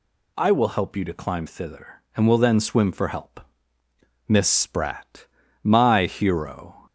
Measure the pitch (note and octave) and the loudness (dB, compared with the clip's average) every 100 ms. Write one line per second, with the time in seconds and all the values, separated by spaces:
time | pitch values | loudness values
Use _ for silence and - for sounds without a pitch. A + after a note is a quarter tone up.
0 | _ _ _ - F3 F3+ A2 - G2 G2 | _ _ _ -4 0 2 0 -2 -4 -6
1 | F2+ - - F2 E2 - E2+ - - - | -8 -6 -6 -6 -8 -10 -12 -12 -20 -20
2 | _ - A2 A#2 A#2+ A2 - A#2+ G2+ - | _ 0 2 4 4 2 2 0 0 -2
3 | F#2 E2 - - - _ _ _ _ _ | -6 -6 -12 -20 -20 _ _ _ _ _
4 | _ _ - G#2+ G2 - - F2+ D2 - | _ _ 0 2 2 -2 -4 -6 -6 -8
5 | _ - _ _ _ _ G#2+ A2+ A#2+ G#2+ | _ -20 _ _ _ _ 2 4 4 4
6 | F2+ - G2 E2+ C#2+ C2 E2+ - _ | 0 0 -2 0 -4 -12 -18 -20 _